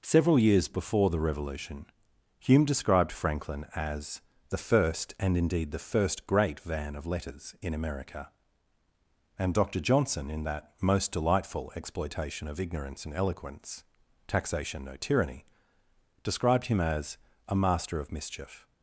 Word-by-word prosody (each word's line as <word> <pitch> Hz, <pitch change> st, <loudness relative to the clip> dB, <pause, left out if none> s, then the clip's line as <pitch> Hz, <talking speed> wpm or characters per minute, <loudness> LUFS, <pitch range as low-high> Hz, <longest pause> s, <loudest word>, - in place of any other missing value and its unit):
Several 160 Hz, -2 st, +7 dB
years 105 Hz, -6 st, +6 dB
before 100 Hz, -3 st, +2 dB
the 85 Hz, -, -1 dB
Revolution 75 Hz, -2 st, -4 dB, 0.5 s
Hume 140 Hz, +4 st, +7 dB
described 100 Hz, -11 st, +4 dB
Franklin 75 Hz, 0 st, -4 dB
as 75 Hz, -2 st, -5 dB, 0.3 s
"The -, -, -2 dB
First 80 Hz, +1 st, +2 dB
and 95 Hz, -2 st, +2 dB
indeed 85 Hz, -3 st, -1 dB
the -, -, -6 dB
first -, -, +1 dB
great 100 Hz, -7 st, +2 dB
Van 75 Hz, -3 st, -5 dB
of 75 Hz, +2 st, -11 dB
Letters 85 Hz, 0 st, -7 dB
in 80 Hz, -, -4 dB
America"; 75 Hz, -4 st, -7 dB, 1.1 s
and 95 Hz, -2 st, 0 dB
Doctor 100 Hz, 0 st, +1 dB
Johnson, 130 Hz, -, +2 dB
in 75 Hz, 0 st, -5 dB
that 75 Hz, 0 st, -6 dB
most 95 Hz, +1 st, +3 dB
delightful 85 Hz, +3 st, 0 dB
exploitation 75 Hz, -, -6 dB
of 75 Hz, +5 st, -7 dB
ignorance 75 Hz, -7 st, -6 dB
and 75 Hz, -, -10 dB
eloquence, 90 Hz, -5 st, -5 dB, 0.5 s
"Taxation 70 Hz, -, -2 dB
No 65 Hz, 0 st, -12 dB
Tyranny," 65 Hz, -, 0 dB, 0.8 s
described 125 Hz, 0 st, +3 dB
him 110 Hz, -5 st, +2 dB
as 75 Hz, -3 st, -1 dB, 0.3 s
"a 100 Hz, -, 0 dB
master 90 Hz, -3 st, +1 dB
of 75 Hz, +1 st, -8 dB
mischief." 75 Hz, -2 st, -9 dB
85 Hz, 135 wpm, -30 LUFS, 75-95 Hz, 1.1 s, Several